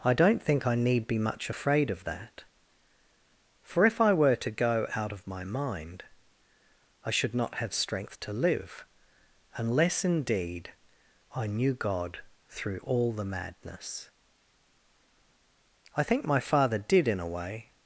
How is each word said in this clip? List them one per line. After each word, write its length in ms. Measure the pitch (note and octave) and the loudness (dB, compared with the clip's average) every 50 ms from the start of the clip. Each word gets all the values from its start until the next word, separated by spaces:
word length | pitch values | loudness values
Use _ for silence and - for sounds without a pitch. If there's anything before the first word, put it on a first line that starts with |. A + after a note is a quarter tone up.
| - | 4
I 100 | B2+ B2+ | 2 4
don't 280 | - E3 G3 A#3 - | 6 6 6 6 2
think 260 | - - D3 C3+ - | 2 0 0 2 2
I 80 | B2 A#2 | 2 2
need 320 | A#2+ A#2+ B2 B2 A#2+ A2 | 4 4 4 2 2 0
be 120 | - A#2 A2 | 0 0 0
much 320 | A2 A2 - - - - | 0 0 -2 -4 -8 -8
afraid 420 | A2+ - - C#3 C#3+ D3+ D3 A#2+ | -8 -4 0 2 2 2 2 0
of 140 | F#2+ E2+ - | -2 -4 -4
that, 400 | E2 D#2+ E2+ G#2+ - _ - - _ _ _ _ _ _ _ _ _ _ _ _ _ _ _ _ _ _ _ _ _ _ _ | -8 -8 -8 -10 -14 _ -20 -20 _ _ _ _ _ _ _ _ _ _ _ _ _ _ _ _ _ _ _ _ _ _ _
for 220 | _ - - E3+ G3 | _ -4 2 4 4
if 160 | A3+ A3 - | 4 6 4
I 120 | A3+ G#3+ | 4 4
were 240 | G3 D#3+ D3+ C3+ B2 | 6 6 6 4 4
to 140 | - - B2 | 2 0 -6
go 360 | G#2+ - A#2+ A#2 A#2 A2+ G#2+ - - | -2 0 0 2 2 0 -2 -2 -4
out 160 | A2+ G#2+ G#2 | -4 -4 -4
of 160 | G2+ F#2+ - | -6 -8 -8
my 160 | G2 F#2+ F#2 | -8 -8 -8
mind, 640 | F2+ F#2+ G#2+ C3+ D3 C3+ G2+ E2 D#2 E2 F2+ F2 - - - - _ _ _ _ _ _ _ _ _ _ _ _ _ _ _ _ - | -6 -6 -4 -4 -4 -4 -4 -6 -8 -10 -14 -16 -18 -20 -20 -20 _ _ _ _ _ _ _ _ _ _ _ _ _ _ _ _ -6
I 60 | A2+ | -2
should 240 | - - - A2+ A2 | -2 0 -2 0 0
not 220 | B2 A#2 - - | -2 -2 -2 -4
have 160 | - A#2 G2 | -6 -6 -4
strength 480 | - - - - G#2+ F#2+ G2+ - - - | -4 -4 -4 -4 -4 -6 -6 -8 -12 -12
to 120 | - - | -10 -6
live 520 | G#2 A2 D3 F3+ D3 - E2+ - - - - _ _ _ _ _ _ _ _ _ _ _ _ _ - | -4 0 2 2 2 0 -4 -10 -16 -18 -18 _ _ _ _ _ _ _ _ _ _ _ _ _ -8
unless 480 | - A2+ A2+ A#2 C#3 E3 F3 - - - | -4 -2 0 2 2 2 2 0 0 0
indeed 680 | F3+ F3 D#3+ C3 - A2+ F#2+ F2 E2+ F2 F2 F2+ - - _ _ _ _ _ _ _ _ _ _ _ - | 2 2 0 2 0 0 0 0 -4 -6 -10 -12 -14 -20 _ _ _ _ _ _ _ _ _ _ _ -6
I 120 | C3 A2+ G#2+ | -6 -4 -2
knew 260 | G#2 A2 B2+ C#3 B2+ | -2 0 0 0 0
God 460 | - - G#2 G2 F2+ F2 E2 E2+ - - - - _ _ _ | 0 -2 -2 -2 -2 -4 -6 -8 -12 -16 -18 -20 _ _ _
through 300 | - - - G#2+ F#2+ - - | -14 -8 -6 -6 -6 -6 -4
all 280 | - B2+ A#2+ A#2+ A#2+ | -2 0 2 2 0
the 120 | A2 G#2+ G2+ | -2 -4 -4
madness. 880 | G2 F#2+ F2+ F2+ F2 F2 _ - F#2 E2+ - - - - - - - _ _ _ _ _ _ _ _ _ _ _ _ _ _ _ _ _ _ _ _ _ _ _ _ _ _ _ _ _ _ _ _ _ _ _ - - | -4 -4 -6 -6 -8 -12 _ -14 -14 -14 -12 -12 -12 -12 -12 -14 -16 _ _ _ _ _ _ _ _ _ _ _ _ _ _ _ _ _ _ _ _ _ _ _ _ _ _ _ _ _ _ _ _ _ _ _ -6 -2
I 80 | - | -2
think 220 | A#2 - A#3 C#4 B3+ | 2 2 0 0 2
my 140 | E3 C#3+ B2+ | 0 0 0
father 360 | - - - C#3+ C#3 B2 A2+ | 2 4 4 4 4 4 2
did 320 | G2+ G2+ - G3 F#3 D3+ B2 | -2 0 4 4 4 4 4
in 100 | G#2 F#2 | 0 0
a 80 | E2+ | -2
way." 440 | E2+ E2+ F2 F2 F2+ G#2+ A2+ - _ _ _ _ | -4 -6 -6 -6 -6 -8 -10 -14 _ _ _ _